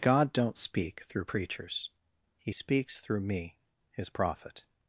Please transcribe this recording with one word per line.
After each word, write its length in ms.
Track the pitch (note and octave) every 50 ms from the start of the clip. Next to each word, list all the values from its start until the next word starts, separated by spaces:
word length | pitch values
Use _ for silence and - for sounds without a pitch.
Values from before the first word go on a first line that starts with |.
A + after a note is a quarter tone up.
God 320 | - C3 C3 C#3+ D3 C3+ -
don't 240 | B2+ A#2+ A#2 -
speak 440 | - - - - G#2+ F2 E2 - -
through 240 | - - - G2+
preachers; 680 | E2+ - - G#2+ F2+ - - - - - - - - - _ _ _ _ _ _ _ _ _
he 160 | _ _ A#2
speaks 500 | G#2 - - - C#3 C3+ C3 - - -
through 220 | - - A2 G#2
me, 360 | F#2+ G2+ G2+ F2+ E2 E2+ _ _ _ _ _ _ _ _
his 180 | _ - F#2+ -
prophet. 560 | _ - G2 E2+ E2 - - - - - _ _ _ _ _